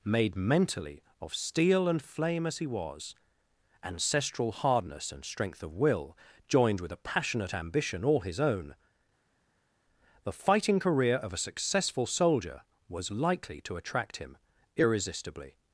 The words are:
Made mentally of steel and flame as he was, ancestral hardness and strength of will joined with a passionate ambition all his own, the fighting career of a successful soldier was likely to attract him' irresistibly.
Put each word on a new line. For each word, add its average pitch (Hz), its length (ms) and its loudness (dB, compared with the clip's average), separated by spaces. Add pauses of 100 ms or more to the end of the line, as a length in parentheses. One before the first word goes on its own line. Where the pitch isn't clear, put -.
Made 107 300 2
mentally 95 680 0 (180)
of 82 140 -8
steel 185 520 2
and 165 140 2
flame 165 460 -2
as 160 100 -4
he 165 100 -4
was, 85 480 -6 (680)
ancestral 113 720 -2
hardness 98 600 0
and 69 120 -14
strength - 400 -6
of 80 100 -10
will 98 420 0 (320)
joined 113 320 6
with 85 120 -6
a 85 40 -8
passionate - 560 -2
ambition 90 520 -2
all 143 160 4
his 90 200 -6
own, 95 360 -2 (1500)
the 98 80 -2
fighting 196 480 4
career 131 380 4
of 101 180 -6
a - 40 -6
successful - 680 -2
soldier 110 560 0 (260)
was 92 220 -6
likely 123 520 -4
to 87 160 -8
attract - 400 -4
him' 67 200 -14 (380)
irresistibly. 87 800 0 (180)